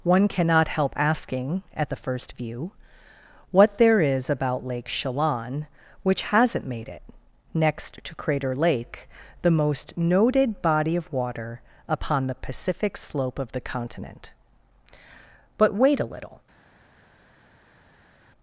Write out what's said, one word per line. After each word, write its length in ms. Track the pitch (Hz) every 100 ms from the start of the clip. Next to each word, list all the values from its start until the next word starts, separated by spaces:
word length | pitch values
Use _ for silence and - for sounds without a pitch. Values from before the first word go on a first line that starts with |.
One 240 | 175 185 202
cannot 400 | - 165 160 160
help 260 | - 143
asking 680 | - 151 156 - 131 131 185 -
at 160 | - 143
the 60 |
first 420 | 135 - 127 - -
view 340 | 117 117 175 - - - - - - - -
what 280 | 180 202 -
there 220 | 226 220
is 280 | 147 135 127
about 360 | 139 131 127
Lake 220 | 127 123 -
Chelan 800 | - 135 127 156 120 117 143 156 - - -
which 200 | 190 190
hasn't 420 | - 220 247 -
made 220 | 135 117 110
it, 160 | 87 - - _ _ _
next 460 | 160 156 - - -
to 120 | -
Crater 400 | - - 143 135
Lake, 540 | 131 170 127 120 - - - - -
the 100 | 175
most 460 | 160 151 143 - -
noted 640 | 170 185 233 262 269 202
body 340 | 165 156 156
of 160 | 175 -
water 500 | 131 123 120 117 120 - - -
upon 400 | 151 - 143 131
the 80 |
Pacific 640 | 127 - - - - 208 -
slope 420 | - 147 131 -
of 120 | 127
the 100 | 127
continent. 720 | - 127 120 - - - - _ _ _ _ _ _ - - - - - _ -
But 180 | 214
wait 240 | 202 269 285
a 60 |
little. 360 | 117 - - - _ _ _ _ _ _ _ _ _ _ _ _ _ _ _ _ _ _ _ _